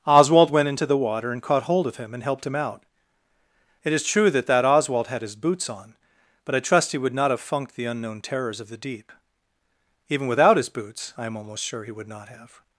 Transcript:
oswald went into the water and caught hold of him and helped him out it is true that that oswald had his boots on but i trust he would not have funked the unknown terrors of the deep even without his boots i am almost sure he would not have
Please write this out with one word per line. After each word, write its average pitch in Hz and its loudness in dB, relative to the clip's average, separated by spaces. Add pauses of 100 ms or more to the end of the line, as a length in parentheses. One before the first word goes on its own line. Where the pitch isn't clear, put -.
oswald 147 8
went 147 2
into 143 -4
the 139 2
water 113 -2
and 120 -8
caught 135 0
hold 175 0
of 120 -6
him 113 -12
and 123 -12
helped 135 -4
him 135 -6
out 143 -8 (1000)
it 156 -2
is 156 0
true 208 2
that 131 0
that 123 4
oswald 135 2
had 120 -8
his 107 -12
boots 165 -4
on 107 -16 (500)
but 135 -4
i 131 2
trust 165 2
he 151 -4
would 127 -2
not 139 0
have 120 -2
funked 143 -6
the 120 -8
unknown 113 -8
terrors 120 -6
of 107 -14
the 113 -14
deep 113 -14 (1000)
even 139 -2
without 151 6
his 127 -2
boots - -14
i 120 -8
am 113 -8
almost 107 -12
sure 113 -10
he 110 -14
would 104 -14
not 104 -16
have 113 -20 (160)